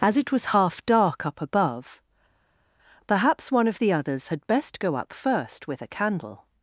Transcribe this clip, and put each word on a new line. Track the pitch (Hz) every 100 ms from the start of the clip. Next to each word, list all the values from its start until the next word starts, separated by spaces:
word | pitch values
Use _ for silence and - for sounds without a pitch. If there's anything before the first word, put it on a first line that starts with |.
As | 202 226
it | 262
was | 262 -
half | 202 185 -
dark | - 226 208 -
up | 156 -
above, | 147 202 170 120 - - _ _ _ _ _ _ _ _ _ _ -
perhaps | 202 254 320 -
one | 254 226
of | 196
the | 214
others | 165 143 135 -
had | 156 -
best | 240 - -
go | 190
up | 135 -
first | - 269 220 117 - -
with | 135
a | 117
candle. | - 214 185 113 101 _ _